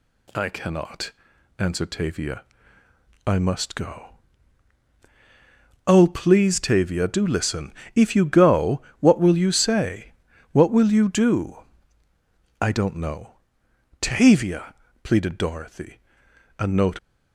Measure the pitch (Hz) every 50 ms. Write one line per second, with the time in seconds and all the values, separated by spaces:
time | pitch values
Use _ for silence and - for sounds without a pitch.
0 | _ _ _ _ _ - _ 113 101 90 - - - 90 80 78 - - - _
1 | - - _ _ _ _ _ _ _ _ _ - 101 90 85 - 85 - - -
2 | 85 80 80 - 76 71 65 - _ _ _ _ _ _ _ _ _ _ _ _
3 | _ _ _ _ _ - 98 92 90 92 92 - - - - - 85 - - -
4 | - - - _ _ _ _ _ _ _ _ _ _ _ _ _ _ _ _ _
5 | _ _ _ _ _ _ _ _ _ _ _ _ _ _ _ _ _ - 185 190
6 | 175 175 180 - - 170 185 202 202 190 180 - - - 117 95 92 87 87 87
7 | 90 92 - 190 208 180 120 - - - - 82 76 - - - - - _ 233
8 | 220 - - 202 185 147 - 175 180 165 107 78 78 87 135 - - - _ _
9 | - 160 - - 170 175 175 170 180 190 180 - - - 226 220 139 90 92 -
10 | - - _ _ _ _ _ _ _ _ _ 135 165 170 233 226 226 208 214 214
11 | 214 202 - - 226 240 190 107 80 - - - - _ _ _ _ _ _ _
12 | _ _ _ _ _ _ _ _ _ _ _ _ 107 107 101 110 98 98 87 82
13 | 82 78 76 - - - _ _ _ _ _ _ _ _ _ _ _ _ _ _
14 | - - - - 233 262 220 135 120 95 85 76 - - - _ _ _ _ _
15 | _ - 117 107 90 90 82 - 95 80 82 80 78 - _ - 80 - - _
16 | _ _ _ _ _ _ _ _ _ _ _ - 107 98 95 95 98 95 87 -
17 | _ _ _ _ _ _